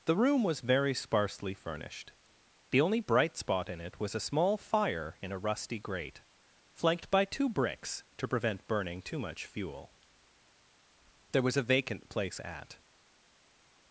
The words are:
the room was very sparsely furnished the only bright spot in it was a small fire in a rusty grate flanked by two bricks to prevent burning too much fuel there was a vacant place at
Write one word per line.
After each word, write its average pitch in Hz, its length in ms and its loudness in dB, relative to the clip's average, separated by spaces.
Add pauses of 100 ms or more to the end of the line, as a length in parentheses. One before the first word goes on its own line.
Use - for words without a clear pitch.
the 165 100 4
room 254 280 6
was 165 180 0
very 131 340 4
sparsely 104 580 0
furnished - 600 -10 (580)
the 127 100 6
only 202 180 2
bright 143 380 2
spot 92 320 -2
in 82 140 -8
it 87 180 -10
was 104 140 -2
a 110 60 -2
small 180 360 0
fire 104 640 -2
in 92 100 -8
a 98 80 -6
rusty 107 400 -4
grate 90 440 -8 (500)
flanked - 380 0
by 196 160 4
two 277 240 -2
bricks - 520 -2 (140)
to - 100 -4
prevent 110 400 0
burning 92 360 -2
too - 160 -6
much 87 260 -6
fuel 78 480 -8 (1400)
there 131 120 2
was 127 140 2
a 120 100 -2
vacant 131 400 0
place 98 320 -4
at - 380 -12 (1120)